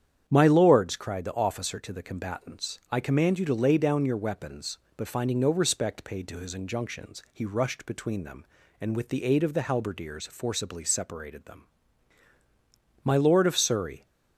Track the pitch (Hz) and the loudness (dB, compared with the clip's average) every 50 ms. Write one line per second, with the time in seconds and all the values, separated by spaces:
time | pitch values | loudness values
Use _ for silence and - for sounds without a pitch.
0 | _ _ _ _ _ _ 139 143 151 156 151 165 185 180 147 110 95 85 - - | _ _ _ _ _ _ 6 6 8 8 8 8 10 10 8 8 6 0 -8 -8
1 | - 117 101 95 87 98 - 117 110 98 - - 92 - - 104 - - 95 90 | -6 -6 -6 -6 -6 -6 -2 0 -2 -2 -2 -4 -8 -8 -8 -8 -10 -10 -12 -12
2 | - - 95 90 98 92 90 - _ - 80 - - - - - _ _ - 127 | -10 -10 -10 -8 -6 -8 -10 -10 _ -18 -14 -12 -12 -12 -12 -14 _ _ -4 -2
3 | - - 139 143 160 175 190 175 190 151 127 110 120 135 156 156 147 147 147 143 | 0 2 2 2 4 2 2 0 0 -2 0 2 4 4 4 4 4 2 2 2
4 | 143 131 120 104 101 110 101 _ - 73 71 71 - - - _ _ _ _ - | 0 0 -2 -2 -4 -6 -6 _ -10 -14 -14 -12 -12 -12 -12 _ _ _ _ -10
5 | 113 - - 123 123 127 123 123 127 143 160 180 175 - - _ 117 107 - - | -10 -6 -4 -2 -2 0 0 2 2 2 2 2 0 0 0 _ -2 -4 -4 -8
6 | - - 104 95 90 - 85 87 90 90 87 95 95 92 113 117 120 110 - - | -12 -10 -8 -8 -8 -10 -10 -10 -10 -10 -8 -10 -8 -6 -6 -6 -6 -6 -10 -14
7 | - - - - - _ _ - 113 101 101 113 131 127 - - - - 110 - | -14 -16 -18 -20 -20 _ _ -8 -8 -4 -2 -2 -2 -2 -4 -10 -10 -10 -10 -8
8 | - 117 110 101 80 71 67 65 - _ _ _ _ _ _ _ 98 110 110 117 | -6 -6 -6 -6 -6 -10 -14 -16 -20 _ _ _ _ _ _ _ -4 -4 -2 -4
9 | 120 - 131 131 - 127 139 151 165 156 147 165 127 - 135 120 113 104 90 - | -4 -4 -6 -4 2 2 2 2 2 0 -2 -4 -2 0 -2 -2 -2 -4 -8 -8
10 | 85 78 76 78 - - - - - 120 107 - 104 87 90 85 80 - - 104 | -10 -12 -10 -12 -14 -14 -12 -8 -6 -4 -4 -4 -6 -8 -10 -8 -2 -2 -2 -2
11 | 92 - 87 80 78 73 73 73 _ - - - _ _ _ _ _ _ _ _ | -4 -8 -10 -12 -12 -14 -14 -16 _ -20 -20 -20 _ _ _ _ _ _ _ _
12 | _ _ _ _ _ _ _ _ _ _ _ _ _ _ _ _ _ _ _ _ | _ _ _ _ _ _ _ _ _ _ _ _ _ _ _ _ _ _ _ _
13 | _ 135 135 139 143 151 170 185 185 180 - - - - 120 104 90 76 65 - | _ 2 2 4 6 6 6 6 4 4 2 2 0 2 0 -2 -2 -6 -10 -14
14 | _ _ _ _ _ _ _ | _ _ _ _ _ _ _